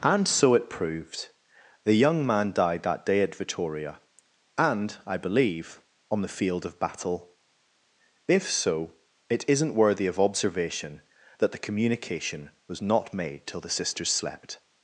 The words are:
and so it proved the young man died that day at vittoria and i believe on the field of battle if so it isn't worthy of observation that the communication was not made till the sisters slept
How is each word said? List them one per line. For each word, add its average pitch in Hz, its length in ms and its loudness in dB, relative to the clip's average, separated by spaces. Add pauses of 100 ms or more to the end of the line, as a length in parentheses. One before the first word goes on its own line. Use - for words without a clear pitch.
and 185 240 2
so 127 280 6
it 117 140 2
proved - 600 -6 (540)
the 107 100 4
young 143 320 4
man 104 280 0
died 85 320 2
that 87 200 -2
day 101 180 2
at 95 140 -2
vittoria 78 640 -6 (560)
and 107 400 0 (100)
i 95 120 -4
believe 92 640 -2 (280)
on 107 120 -2
the 92 60 -4
field 90 360 -2
of 85 160 -10
battle 90 520 -6 (960)
if 190 240 2
so 82 420 -2 (360)
it 117 200 -2
isn't 143 260 2
worthy 104 320 4
of 90 120 -2
observation 87 840 -2 (380)
that - 120 2
the 113 60 -12
communication 104 960 -4 (140)
was 87 140 -10
not 104 320 0
made 78 340 -6
till 87 140 -8
the - 80 -14
sisters - 420 -4
slept - 480 -6 (260)